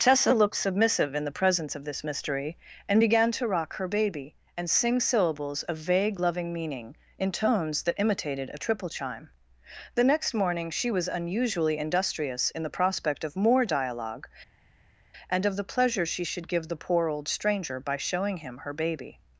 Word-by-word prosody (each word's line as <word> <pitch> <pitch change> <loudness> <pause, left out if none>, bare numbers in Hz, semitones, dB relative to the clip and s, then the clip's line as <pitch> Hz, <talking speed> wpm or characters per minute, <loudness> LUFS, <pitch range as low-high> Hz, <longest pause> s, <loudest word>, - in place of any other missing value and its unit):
Tessa 260 0 +7
looked 210 -3 +4
submissive 195 -7 +2
in 150 0 -2
the 145 - -6
presence 180 -6 +2
of 145 -1 -9
this 145 -1 -5
mystery, 145 +1 -3 0.3
and 205 +2 +6
began 225 +1 +5
to 240 +1 -2
rock 175 -7 -1
her 190 - -3
baby, 185 -9 -2 0.2
and 175 -1 -4
sing 240 +6 +4
syllables 155 - +1
of 170 - -4
vague 180 +4 +1
loving 175 -1 -1
meaning, 140 -9 -6 0.2
in 190 0 -1
tones 175 -8 +1
that 170 - 0
imitated 150 -11 -1
a 150 - -9
triple 210 -5 -2
chime. - - -7 0.6
The 240 - +5
next 280 -2 +3
morning 175 -4 0
she 240 +9 -1
was 180 -5 0
unusually 175 -3 0
industrious 155 -5 0
in 160 - -6
the 155 - -6
prospect 180 -5 0
of 155 +1 -6
more 235 +6 +5
dialogue, 120 - -3 1.0
and 185 +2 +1
of 205 - +1
the 200 - -2
pleasure 235 -2 +1
she 175 +1 -2
should 175 -1 -5
give 170 -2 -1
the 170 - -4
poor 170 +1 0
old 150 -1 -4
stranger 190 -11 -1
by 140 +2 -3
showing 185 +6 -1
him 130 -6 -11
her 145 - -7
baby. 160 -1 -4
175 Hz, 180 wpm, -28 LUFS, 150-205 Hz, 1.0 s, Tessa